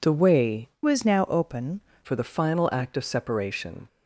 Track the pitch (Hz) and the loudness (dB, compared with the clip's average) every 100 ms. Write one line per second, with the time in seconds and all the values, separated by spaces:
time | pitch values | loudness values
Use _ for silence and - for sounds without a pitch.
0 | 160 151 185 156 117 107 120 _ 302 277 | 0 4 6 6 4 -2 -8 _ 0 2
1 | 220 196 185 170 165 120 127 190 _ _ | 2 2 2 -2 -2 -6 -6 -8 _ _
2 | - 120 117 - 156 170 170 127 127 139 | -6 -4 -4 -2 0 2 0 -2 -4 -6
3 | - 123 - 113 98 - 87 82 107 _ | -4 -4 -2 -4 -2 -6 -10 -14 -18 _